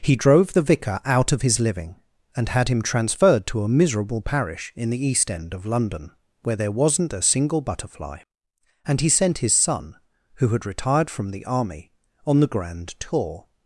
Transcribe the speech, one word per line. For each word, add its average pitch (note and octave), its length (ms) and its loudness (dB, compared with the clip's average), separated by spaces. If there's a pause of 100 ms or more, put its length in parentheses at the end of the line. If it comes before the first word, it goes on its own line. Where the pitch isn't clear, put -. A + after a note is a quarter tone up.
He C#3 120 6
drove D3 380 6
the F3 100 4
vicar B2+ 420 0
out B2+ 260 2
of B2 120 0
his A#2 180 2
living, F#2 380 -2 (400)
and A#2 120 -2
had B2 200 0
him A#2 120 2
transferred A2+ 680 2
to G#2+ 160 -2
a G#2 60 -2
miserable A#2 520 2
parish G2 560 -6
in A#2 140 -4
the B2+ 160 -4
East C3 220 0
end E2+ 240 -8
of F#2 120 -10
London, G#2+ 480 -2 (300)
where A#2 140 -2
there G#2 160 -2
was D3 280 2
n't D#3+ 140 -2
a F#2 80 -4
single D3 400 0
butterfly; D#2+ 560 -10 (680)
and C#3 160 0
he D#3 80 0
sent F3+ 300 2
his - 160 0
son, - 420 -2 (380)
who B2+ 140 2
had G#2+ 180 -2
retired C#3 420 0
from G2 220 -6
the G2 160 -12
army, G#2+ 460 -4 (340)
on C#3+ 140 4
the D3 80 4
Grand E2+ 400 -6 (120)
Tour. F2 460 -6 (180)